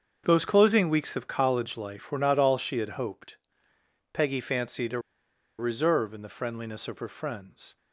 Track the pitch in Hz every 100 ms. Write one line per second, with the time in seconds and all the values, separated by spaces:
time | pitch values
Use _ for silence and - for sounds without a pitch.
0 | _ _ - 170 - 202 208 214 175 156
1 | - 131 - - 131 123 113 - 101 104
2 | - 139 139 143 135 127 - 123 104 101
3 | 117 - - - _ _ _ _ _ _
4 | _ - 147 135 - 127 120 - 117 120
5 | - _ _ _ _ - 120 113 160 156
6 | 107 107 104 - 120 117 113 107 - 107
7 | 117 - 151 110 95 - - - _